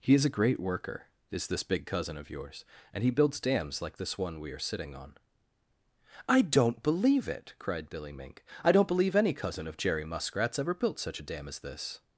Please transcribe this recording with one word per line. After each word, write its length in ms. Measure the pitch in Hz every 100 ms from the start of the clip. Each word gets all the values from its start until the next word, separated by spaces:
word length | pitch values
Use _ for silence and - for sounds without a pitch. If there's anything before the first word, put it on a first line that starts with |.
He 140 | -
is 100 | 139
a 40 | 143
great 300 | 104 113 -
worker, 460 | 92 90 - - - _ _
is 180 | 90 -
this 160 | 85
big 220 | - 90
cousin 320 | 73 90 85 76
of 120 | 76
yours, 360 | 69 69 - - - -
and 120 | 98
he 80 | 123
builds 280 | 120 147 -
dams 420 | - 127 76 -
like 160 | 80 -
this 200 | 90 -
one 220 | 90 80
we 120 | 76
are 80 | 73
sitting 360 | - 95 76
on." 200 | 67 71 - _ _ _ _ _ _ _ _ _ - -
"I 140 | 262
don't 400 | 185 139 117 -
believe 460 | - 170 254 277 95
it!" 260 | 71 - -
cried 300 | - 85 73
Billy 220 | 80 73
Mink. 320 | 69 67 - _ -
"I 80 | 170
don't 160 | 190 196
believe 280 | 180 190
any 180 | 196 214
cousin 340 | - 90 85 80
of 100 | 78
Jerry 260 | 92 80
Muskrat's 560 | 78 82 - 98 117 -
ever 140 | 147
built 260 | 180 226 -
such 220 | - -
a 40 |
dam 260 | 76 78 73
as 100 | -
this. 400 | 71 - - - _